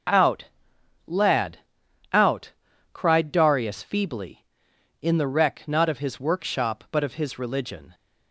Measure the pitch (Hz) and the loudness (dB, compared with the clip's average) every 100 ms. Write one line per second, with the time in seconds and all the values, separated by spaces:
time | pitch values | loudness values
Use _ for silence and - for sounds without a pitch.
0 | - 196 151 101 - _ _ _ _ _ | 2 4 4 0 -14 _ _ _ _ _
1 | - 180 202 135 90 - _ _ _ _ | -8 0 2 2 0 -8 _ _ _ _
2 | _ 202 190 107 - _ _ _ _ - | _ 2 4 2 -8 _ _ _ _ -4
3 | 175 165 156 170 156 139 110 - - 208 | 2 2 2 2 4 2 -2 -8 -6 -4
4 | 190 110 87 65 _ _ _ _ _ _ | -2 -6 -10 -14 _ _ _ _ _ _
5 | 160 165 143 143 151 - - 151 165 139 | 0 0 0 2 0 -2 -4 0 0 -2
6 | 139 - 139 180 - - 117 110 - 151 | -6 -4 -4 -4 -4 -4 -4 -4 -4 -4
7 | 143 - 151 - 123 135 127 85 71 - | -4 -4 -6 -6 -6 -6 -6 -12 -16 -20
8 | _ _ _ | _ _ _